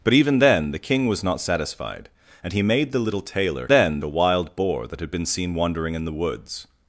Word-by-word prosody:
But 115 - +3
even 145 -1 +5
then 80 - +5
the 75 - -7
king 130 -2 0
was 105 -2 -2
not 90 -1 -1
satisfied, - - -5 0.3
and - - -8
he 100 0 +1
made 130 +8 +1
the 130 - +1
little 110 -4 -2
tailor 95 -11 -3
then 75 -2 +5
a 75 - -5
wild 90 +1 +1
boar 95 0 -2
that - - -13
had - - -9
been 85 -2 -4
seen 90 0 -2
wandering 85 -1 -2
in 80 0 -6
the 80 - -6
woods. 85 +3 -6
90 Hz, 225 wpm, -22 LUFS, 80-110 Hz, 0.3 s, even